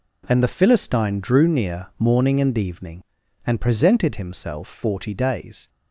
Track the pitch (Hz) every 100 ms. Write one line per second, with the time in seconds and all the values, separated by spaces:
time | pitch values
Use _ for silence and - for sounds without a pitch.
0 | _ _ - 127 120 - 196 240 - 120
1 | 107 101 98 131 165 151 95 87 95 _
2 | 117 123 135 139 139 117 95 85 87 85
3 | - _ _ _ - 117 123 107 156 226
4 | 156 104 90 90 92 76 - - 113 95
5 | - 98 131 110 98 - - _ _